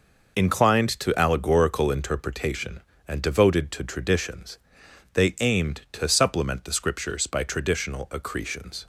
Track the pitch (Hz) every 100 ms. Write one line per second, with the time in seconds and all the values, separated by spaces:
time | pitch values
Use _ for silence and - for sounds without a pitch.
0 | _ _ _ - 95 - 113 110 113 -
1 | - - 82 80 71 82 80 - 73 69
2 | - 71 73 - 76 69 - - _ _
3 | - 76 76 76 101 85 73 - - -
4 | 64 90 - - - - _ _ - -
5 | _ - 92 - 120 104 78 71 - -
6 | 73 - 131 85 67 65 - - 80 -
7 | - - - 73 69 - 71 80 - 67
8 | 64 67 - - - - 64 -